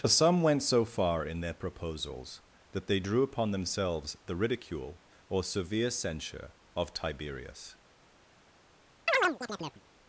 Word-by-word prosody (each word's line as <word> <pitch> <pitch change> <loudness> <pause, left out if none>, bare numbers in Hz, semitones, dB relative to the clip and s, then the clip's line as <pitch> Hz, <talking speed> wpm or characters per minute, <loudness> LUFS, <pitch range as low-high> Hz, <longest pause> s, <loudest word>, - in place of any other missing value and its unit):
for - - +3
Some 170 +2 +8
went 150 -4 +5
so 120 -2 +6
far 90 -8 0
in 80 +3 -6
their 85 -1 -4
proposals 80 -7 -7 0.3
that - - -6
they 100 - +3
drew 100 +7 +2
upon 115 -5 +1
themselves 90 -5 -2
the 90 - -5
ridicule 115 +6 -3 0.3
or 95 -1 0
severe 105 +6 0
censure 80 - -4 0.2
of - - -2
Tiberius. 70 -5 -7
95 Hz, 120 wpm, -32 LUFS, 80-115 Hz, 0.3 s, Some